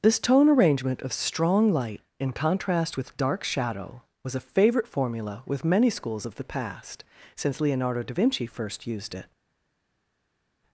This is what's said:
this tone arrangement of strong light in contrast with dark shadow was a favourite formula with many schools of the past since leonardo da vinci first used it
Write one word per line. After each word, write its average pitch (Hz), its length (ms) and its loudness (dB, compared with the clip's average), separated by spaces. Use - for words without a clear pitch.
this 220 140 6
tone 277 320 6
arrangement 147 540 4
of - 100 -6
strong 196 580 2
light 120 300 -2
in 131 140 0
contrast 170 640 0
with - 220 -6
dark 139 260 -2
shadow 120 600 -6
was 127 100 -8
a 131 60 -4
favourite 226 480 2
formula 117 580 -4
with 139 200 -4
many 208 240 4
schools 110 360 -6
of 113 120 -8
the - 80 -8
past - 600 -10
since - 260 -4
leonardo 127 440 0
da 120 100 -8
vinci 185 320 0
first - 420 -8
used 110 280 -6
it 95 120 -12